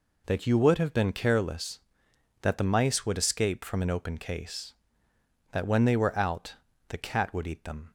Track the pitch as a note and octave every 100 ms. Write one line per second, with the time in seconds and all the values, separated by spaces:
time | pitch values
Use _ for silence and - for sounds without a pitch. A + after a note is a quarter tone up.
0 | _ _ - F#2+ - A#2 C#3 E3+ D#3+ A#2
1 | G2+ - A#2+ A2+ F2 E2 - - _ _
2 | _ _ _ _ G2 - G2 G#2 C3 -
3 | - F#2 - - G#2+ F#2 - F#2+ F2 F2
4 | - E2 - E2+ E2 - - _ _ _
5 | _ _ _ _ _ F#2+ F#2+ A2 A#2+ A#2
6 | G#2+ G#2 F#2+ E2+ - - _ _ _ F2
7 | - A#2+ G2 F#2 E2+ D#2+ - D2+ E2